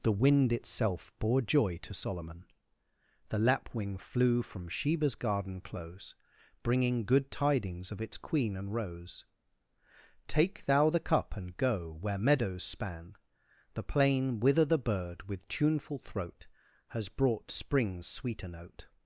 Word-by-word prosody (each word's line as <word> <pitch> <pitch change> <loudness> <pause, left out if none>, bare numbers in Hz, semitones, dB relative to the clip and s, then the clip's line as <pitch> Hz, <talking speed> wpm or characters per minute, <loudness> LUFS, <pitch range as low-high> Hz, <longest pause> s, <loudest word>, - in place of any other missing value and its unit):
The 115 - +4
wind 135 +4 +5
itself 110 -6 +2
bore 120 +5 +2
joy 110 - +2
to - - -8
Solomon; 85 -2 -3 0.8
The 110 - -2
Lapwing 110 -4 0
flew 120 +2 +2
from 95 -6 -9
Sheba's 150 - +1
garden 100 -5 -3
close, 85 +3 -9 0.5
Bringing 125 -1 +1
good 135 +5 +3
tidings 100 -11 0
of 105 - -7
its 110 - -2
queen 125 - -1
and 100 +1 -6
rose. 90 -6 -6 1.0
Take 175 +8 +1
thou 145 +3 +5
the 170 - +2
cup 160 -7 0
and 90 -3 -9
go 90 -12 -1
where 100 -1 -2
meadows 115 -7 +2
span 95 -2 -2 0.6
The - - -4
plain, 135 -4 +2
whither 140 +7 +5
the 160 +1 +2
bird 95 -5 -4
with 95 -2 -7
tuneful 150 -2 0
throat 95 -7 -8 0.4
Has 110 -4 -3
brought 120 0 0
Spring's 100 -11 +1
sweeter 115 -7 -1
note. 85 0 -14
110 Hz, 140 wpm, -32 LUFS, 95-135 Hz, 1.0 s, wind